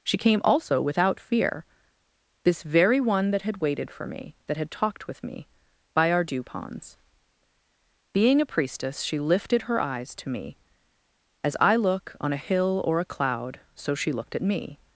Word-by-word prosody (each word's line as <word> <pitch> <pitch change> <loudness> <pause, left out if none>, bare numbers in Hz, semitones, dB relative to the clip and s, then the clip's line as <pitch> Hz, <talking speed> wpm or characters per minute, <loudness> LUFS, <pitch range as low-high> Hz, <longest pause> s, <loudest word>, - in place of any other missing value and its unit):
She - - +1
came 220 -2 +4
also 310 +2 +3
without 175 +6 +2
fear 235 -2 -1 0.8
this 175 -2 +2
very 170 - +5
one 200 -6 +2
that 200 -1 0
had 210 -1 -4
waited 145 -2 -1
for - - -10
me, - - -11
that 150 - -2
had 155 0 -5
talked 215 -1 -3
with - - -11
me, - - -10 0.5
by 160 +1 +5
our 175 0 +3
Dew 135 -6 -5
ponds. - - -11 1.2
Being 245 +9 +6
a - - +1
Priestess, 135 - -3
she 155 - -2
lifted 190 +10 +2
her 235 -1 0
eyes 125 -1 -4
to - - -9
me. 75 - -7 0.9
As 145 +1 0
I 215 - +7
look 190 -4 0
on 145 -1 -1
a - - -2
hill 190 +4 0
or 165 0 +2
a 175 - -1
cloud, 130 -5 -3 0.2
so 145 - -3
she 145 +3 -1
looked 120 -3 -6
at - - -2
me. 190 -7 -3
175 Hz, 180 wpm, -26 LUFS, 145-200 Hz, 1.2 s, I